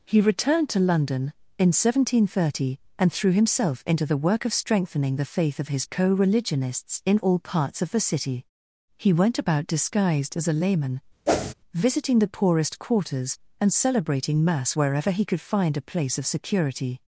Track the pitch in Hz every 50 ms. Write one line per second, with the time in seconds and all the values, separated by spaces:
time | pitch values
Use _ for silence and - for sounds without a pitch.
0 | _ - 214 214 196 214 202 - - 269 311 339 311 - - 196 185 185 175 160
1 | 147 131 135 127 131 143 - - - - _ - 190 180 160 - - 226 240 269
2 | 262 - 247 233 214 185 - 196 170 151 - - 135 131 131 - - - - -
3 | 190 175 - - - 190 175 202 226 214 - - 233 160 131 - - - 165 151
4 | 156 143 156 139 147 170 214 226 - 233 - - - - 226 196 180 - - 147
5 | 139 135 135 135 143 - - 185 165 147 135 - 147 - 143 135 - - - -
6 | 185 185 196 190 196 190 202 240 233 - 156 135 131 127 127 - - - - -
7 | _ 185 202 208 - 190 180 180 _ - - 170 143 - - - 185 160 - 226
8 | - - 170 143 - 135 127 123 - _ _ _ _ _ _ _ _ _ _ _
9 | - 208 170 156 185 233 240 - - 180 160 143 160 - 165 156 - - - 214
10 | 196 180 160 143 135 - - 175 156 170 156 156 175 196 196 160 143 131 127 131
11 | _ - _ _ _ - - - - - - _ _ _ - 170 190 254 - 311
12 | - - 254 226 208 196 - - 208 185 170 160 156 - - - - - 247 214
13 | 165 - 143 131 127 135 - _ - - _ _ 208 202 - - - 262 262 233
14 | 160 - 143 135 - - 151 151 160 175 170 139 127 - - 151 147 139 139 147
15 | 147 202 180 190 208 - 202 - - - - 202 185 160 143 143 - - - 180
16 | 143 131 - - 139 - - 165 - - 214 190 160 139 127 - 135 123 127 -
17 | _ _ _